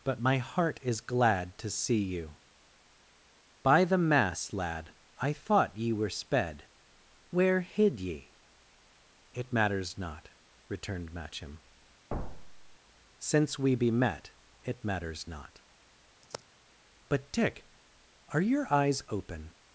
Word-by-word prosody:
But 130 -4 -2
my 130 +2 +4
heart 160 +6 -1
is 120 -4 -1
glad 110 -7 +2
to 110 - -6
see 105 +2 +1
you. 85 -5 -6 1.3
By 135 +7 +8
the 185 0 +3
mass, 145 - +3
lad, 85 -5 -5 0.3
I 140 +3 +1
thought 200 - +2
ye 115 +1 -1
were 105 -1 -1
sped! - - -2 0.7
Where 185 +1 +4
hid 200 - +2
ye?" 80 -8 -8 1.0
"It 125 +1 -7
matters 100 -5 +1
not," 85 -4 -10 0.4
returned 90 -5 -7
Matcham. 80 -2 -11 1.6
"Since 150 -1 +2
we 135 -2 +3
be 120 -1 +3
met, 115 - 0 0.3
it - - -6
matters 85 -5 -5
not. 75 -6 -14 1.5
But, - - -1
Dick, - - 0 0.6
are 150 - +1
your 265 +9 +1
eyes 140 -1 +4
open? 85 -6 -8
115 Hz, 115 wpm, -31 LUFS, 90-140 Hz, 1.6 s, By